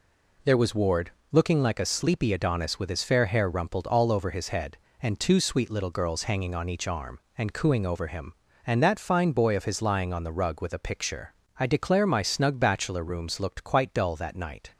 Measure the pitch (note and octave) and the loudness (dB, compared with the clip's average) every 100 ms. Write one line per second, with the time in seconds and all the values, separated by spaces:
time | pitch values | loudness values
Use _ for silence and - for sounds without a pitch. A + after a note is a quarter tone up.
0 | _ _ _ _ C#3 B2+ A2+ G#2+ G2 F2 | _ _ _ _ 2 4 4 2 2 2
1 | F2 _ _ D3+ D#3+ D#3 B2 G#2+ F#2+ - | -2 _ _ 2 4 2 2 0 -2 0
2 | C#3+ F3 A#2+ F#2 F#2+ E2+ D#2+ - F#2+ F2 | 0 2 0 0 0 0 -2 -4 -4 -4
3 | - B2+ A2 A2+ G2 F2+ E2 F#2+ - A#2 | 2 2 4 2 0 -2 -4 -4 0 2
4 | A#2 G#2 F2+ F2+ - F2 D2 - _ _ | 4 2 0 -4 -4 -4 -4 -12 _ _
5 | A#2 G2 - F#3 - C3+ A2+ G#2+ F#2 F#2 | -4 -2 4 4 4 0 -2 -2 -4 -2
6 | F2 E2 - G2 F2+ F2 F2 F2 - E2 | -2 -2 -2 -2 -2 -4 -4 -4 -4 -6
7 | B1+ B2 _ - G#2+ - D#3 B2+ F#2 F2 | -8 -14 _ -6 -6 0 2 2 0 -2
8 | E2 E2+ C#2+ - _ _ - A#2 E3 G#3+ | -4 -6 -12 -18 _ _ -2 2 2 2
9 | - F3+ F3+ B2+ A2+ G2+ - G2+ A2 G2 | 0 2 2 2 2 2 -2 -2 0 0
10 | F2+ F2 E2+ E2 F2 D#2 F2 E2 - G2+ | -2 -4 -4 -2 -2 -2 -8 -6 -8 -6
11 | - - - _ _ - C3 D3 - F#3+ | -6 -8 -14 _ _ -6 0 0 2 2
12 | G3+ A#2+ F#2+ - C#3+ C3+ A#2 G2 - F2+ | 4 2 0 0 0 2 0 2 -2 -4
13 | E2 F2 E2 - F#2+ - - C3+ C3 - | -4 -6 -6 -4 -6 -6 0 0 2 0
14 | F2+ D#2+ - F#2 D#2+ A#1+ - | -2 -2 -8 -6 -10 -10 -18